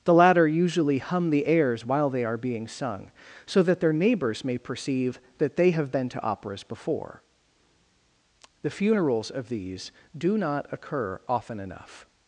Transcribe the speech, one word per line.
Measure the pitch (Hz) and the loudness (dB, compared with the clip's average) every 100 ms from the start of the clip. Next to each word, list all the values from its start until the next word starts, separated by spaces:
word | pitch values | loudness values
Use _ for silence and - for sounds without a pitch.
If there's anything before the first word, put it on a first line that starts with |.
The | - | 6
latter | 170 180 175 160 | 8 8 8 4
usually | 160 175 175 147 135 | 4 2 2 2 0
hum | - 180 170 | 0 -2 2
the | 147 | 2
airs | 143 165 139 113 | 2 2 2 0
while | 113 139 143 | -2 0 0
they | 127 | 0
are | 113 113 | -2 -4
being | 127 113 110 | -4 -6 -8
sung, | - 135 98 101 _ - - | -8 -8 -8 -12 _ -20 -20
so | - 202 | 0 2
that | 175 175 | 2 2
their | 165 | 2
neighbors | 156 202 226 127 110 | 2 2 2 -2 -2
may | 135 123 | -6 -6
perceive | - 123 - 131 127 123 _ _ | -8 -8 -4 -2 -2 -6 _ _
that | 143 - | -2 4
they | 180 | 2
have | 165 139 | 2 -2
been | 135 127 | -2 -4
to | - | -4
operas | 110 101 104 98 | -4 -4 -6 -10
before. | - 113 - 123 92 - _ _ _ _ _ _ _ _ _ _ _ _ - _ | -12 -10 -6 -6 -6 -16 _ _ _ _ _ _ _ _ _ _ _ _ -20 _
The | 147 | -8
funerals | - 202 220 156 113 107 | -2 0 2 2 0 -2
of | 135 123 | -10 -6
these | 117 92 92 - _ _ 143 | -8 -6 -10 -14 _ _ -4
do | 170 214 | -2 0
not | 165 143 - | -2 -4 -6
occur | 139 - 147 101 95 - | -12 -8 -6 -4 -8 -4
often | 120 - 110 | -4 -4 -10
enough. | 95 - - - - _ | -10 -14 -18 -20 -20 _